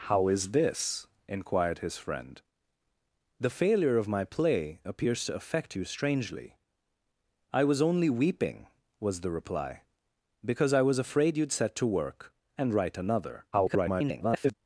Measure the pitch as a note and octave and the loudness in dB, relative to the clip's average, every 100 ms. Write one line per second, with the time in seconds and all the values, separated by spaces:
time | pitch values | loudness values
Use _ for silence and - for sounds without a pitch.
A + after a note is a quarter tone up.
0 | - G2+ F#2+ G2 F#2+ C3 D#3 - - - | 2 2 4 2 0 0 0 -2 -6 -6
1 | - _ - G2 - F#2+ E2+ E2+ F2 - | -12 _ -10 -10 -2 0 0 -2 -6 -8
2 | - C#2+ B1 - _ _ _ _ _ _ | -8 -8 -10 -20 _ _ _ _ _ _
3 | _ _ _ _ B2 - F3+ A3 D3+ A#2 | _ _ _ _ -4 0 2 4 4 4
4 | G#2 G2+ G2 - D#3+ A2 D2+ E2 F#2+ - | 2 -2 -2 0 2 2 -2 -10 -12 -4
5 | A#2 A#2 - - - E3 - G2 F#2 - | -2 -2 -4 -8 -4 -4 -4 -8 -8 -4
6 | C#3+ C#3 G2+ D2 A#1+ _ _ _ _ _ | -2 -2 -4 -10 -14 _ _ _ _ _
7 | _ _ _ _ _ C3 C#3+ C#3 D#3 F3 | _ _ _ _ _ 0 2 4 2 4
8 | E3 A#2+ D#3 - E2+ G#1+ - _ _ _ | 2 2 0 2 -4 -4 -16 _ _ _
9 | G#2 F2+ F2+ E2 - F2 C2+ B1+ _ _ | -4 -2 -4 -6 -4 -6 -6 -10 _ _
10 | _ _ _ _ A2 B2 C#3+ C3+ C3 C3 | _ _ _ _ -6 0 4 4 4 2
11 | C3 D3 D#3 D3+ D3 - A2 - A#2+ F#2 | 2 2 2 2 -2 0 0 2 0 2
12 | C#2 - - _ _ - C3 G#2 F#2 - | -2 -8 -20 _ _ -4 0 2 0 -2
13 | F#2 A2+ D2 A#1 - G#2 F#2+ G#2 F2 F#2 | -2 -2 -2 -14 -2 2 4 2 2 0
14 | C#3 C#2+ G#2+ A2+ C#3 - | 0 -2 -2 0 0 -2